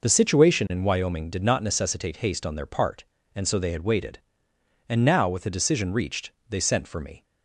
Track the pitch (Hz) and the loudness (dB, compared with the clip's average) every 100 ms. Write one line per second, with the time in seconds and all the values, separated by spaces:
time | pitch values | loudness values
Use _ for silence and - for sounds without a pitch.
0 | 120 - 226 147 165 - 101 90 98 92 | 2 4 4 8 6 6 -2 0 2 2
1 | 92 82 80 90 104 127 107 - 95 90 | 0 -2 -4 -2 0 0 0 -2 -2 -4
2 | 90 - 110 85 82 76 69 - 104 - | -6 -4 -4 -4 -6 -8 -6 -2 -2 -2
3 | - _ _ 101 95 101 90 82 92 110 | -20 _ _ -6 -2 -2 -2 -4 -2 -2
4 | - - _ _ _ _ _ _ - 117 | -4 -14 _ _ _ _ _ _ -4 2
5 | 123 175 95 90 107 90 - 147 92 107 | 4 4 0 -2 -4 -4 -2 -2 0 -2
6 | 82 - - _ _ 101 - 107 - 87 | -4 -8 -12 _ _ -4 -2 -2 -4 -10
7 | 71 - _ _ | -10 -16 _ _